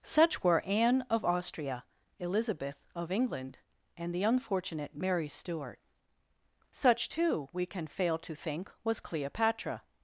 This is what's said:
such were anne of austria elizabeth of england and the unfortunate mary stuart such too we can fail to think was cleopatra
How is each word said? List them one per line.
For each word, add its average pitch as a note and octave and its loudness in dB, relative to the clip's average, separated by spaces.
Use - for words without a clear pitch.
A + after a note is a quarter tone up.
such - 4
were F3 6
anne A#3 2
of A3 0
austria E3 -2
elizabeth F3+ -2
of E3+ -4
england F3+ -2
and E3+ -4
the F3+ -2
unfortunate G3 0
mary F3+ 0
stuart D3 -6
such - 4
too C#4+ 0
we F3+ -2
can E3 -6
fail E3+ 0
to - -8
think D#3 -6
was A3+ 0
cleopatra D3+ -2